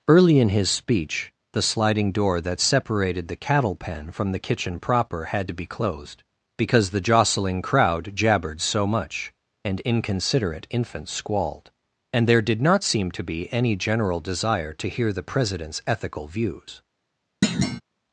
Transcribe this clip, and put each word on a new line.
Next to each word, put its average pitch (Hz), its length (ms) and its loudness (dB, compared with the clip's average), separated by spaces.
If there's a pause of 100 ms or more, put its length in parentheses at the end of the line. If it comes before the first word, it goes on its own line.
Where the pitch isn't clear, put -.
Early 165 320 8
in 117 100 6
his 98 200 2
speech - 640 -2 (220)
the 107 80 -2
sliding 107 500 0
door 92 300 0
that 90 180 -4
separated 95 680 0
the 90 80 -8
cattle 127 400 0
pen 78 340 -10
from 98 220 -2
the 92 80 -2
kitchen 90 400 -4
proper 117 460 -2
had 98 220 -2
to 92 60 -8
be 87 140 -8
closed, 78 560 -6 (340)
because 104 340 4
the 101 100 0
jostling 98 600 2
crowd 98 540 0
jabbered 95 460 0
so 104 260 0
much - 460 -4 (320)
and 95 160 -2
inconsiderate 101 920 -2
infants 113 440 -6
squalled, 85 580 -6 (420)
and 117 140 2
there 117 140 6
did 110 200 0
not 185 220 4
seem 95 300 -2
to - 100 -8
be 85 300 -6
any 120 240 0
general 104 420 0
desire 87 540 -2
to 98 160 -8
hear 110 240 -2
the 90 100 -4
President's 92 640 -4
ethical 90 400 -4
views. 92 560 -6 (1300)